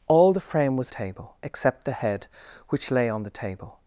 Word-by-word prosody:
All 170 +5 +8
the 195 - -2
frame 140 -6 +1
was 130 -1 -2
table 95 -4 -8
except - - +1
the - - -3
head, 100 -2 -3 0.4
which - - +1
lay 125 -2 +3
on 110 -1 -3
the 105 - -10
table. 95 -2 -10
120 Hz, 200 wpm, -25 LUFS, 105-155 Hz, 0.4 s, All